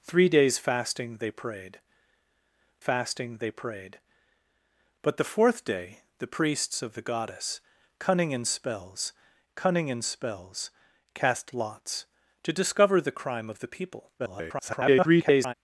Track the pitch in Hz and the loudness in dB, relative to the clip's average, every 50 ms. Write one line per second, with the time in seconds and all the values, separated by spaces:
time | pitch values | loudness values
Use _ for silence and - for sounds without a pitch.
0 | _ - - 175 185 180 156 147 139 131 120 - - 143 123 123 120 - - - | _ 2 4 4 6 8 8 6 6 6 2 0 -2 -2 -2 -2 -4 -6 -6 -8
1 | 123 117 117 107 117 107 - - - 123 110 95 92 92 98 - _ _ _ _ | -8 -10 -8 -6 -8 -8 -8 -8 -10 -10 -10 -10 -14 -18 -20 -20 _ _ _ _
2 | _ _ _ _ _ _ _ _ _ _ _ _ _ _ _ _ - - 127 123 | _ _ _ _ _ _ _ _ _ _ _ _ _ _ _ _ -4 -2 -2 -2
3 | 120 - - - 127 120 117 107 120 110 - - - 120 110 98 95 95 95 - | -2 -4 -6 -8 -8 -10 -8 -6 -6 -6 -6 -6 -10 -10 -10 -10 -14 -18 -20 -20
4 | _ _ _ _ _ _ _ _ _ _ _ _ _ _ _ _ _ _ _ _ | _ _ _ _ _ _ _ _ _ _ _ _ _ _ _ _ _ _ _ _
5 | - 151 147 - 151 - - 214 220 240 - - _ - 104 90 90 95 101 - | -4 -2 0 0 -4 -2 2 4 4 4 4 0 _ -4 -4 -4 -4 -10 -16 -20
6 | _ _ _ _ 123 117 - - 160 151 147 - - - - - 131 117 - 117 | _ _ _ _ -12 -10 -4 -2 0 0 0 -2 -4 -6 -6 -8 -8 -8 -10 -10
7 | 110 - 120 117 113 104 - - - - - - _ _ _ _ _ _ _ _ | -8 -6 -6 -6 -6 -8 -10 -10 -8 -8 -8 -10 _ _ _ _ _ _ _ _
8 | - - 185 180 175 156 135 120 120 - - - - 135 113 98 92 95 95 - | 0 2 2 2 2 0 -2 -4 -4 -4 -6 -4 -6 -8 -8 -8 -10 -14 -10 -10
9 | - - _ _ _ _ _ _ _ _ _ - - 185 175 175 160 139 127 117 | -10 -10 _ _ _ _ _ _ _ _ _ 0 0 2 2 2 0 -2 -4 -4
10 | 113 - - _ - 120 104 92 87 92 - - - - _ _ _ _ _ _ | -6 -8 -8 _ -6 -8 -8 -8 -14 -14 -12 -12 -12 -12 _ _ _ _ _ _
11 | _ _ _ - - 131 120 - - - - 120 113 107 107 - _ - - - | _ _ _ 0 2 2 2 0 -6 -8 -4 -4 -4 -4 -6 -12 _ -10 -10 -10
12 | - _ _ _ _ _ _ _ - - 156 185 190 - - - 202 196 196 180 | -12 _ _ _ _ _ _ _ -6 -4 -2 0 -2 0 6 6 6 6 6 2
13 | 143 143 - - - 139 123 117 110 110 107 - - - - - 185 180 - - | 2 0 -6 -6 -8 -6 -6 -6 -6 -8 -10 -10 -12 -14 -10 -10 -10 -10 -10 -18
14 | _ _ _ _ 127 110 95 101 85 82 - 139 - - - - 123 135 135 131 | _ _ _ _ -8 -8 -6 -10 -10 -8 -8 -8 -6 -6 -4 0 6 6 6 6
15 | 139 156 170 170 - - 143 135 117 127 120 _ | 8 6 6 6 8 6 6 6 4 0 -2 _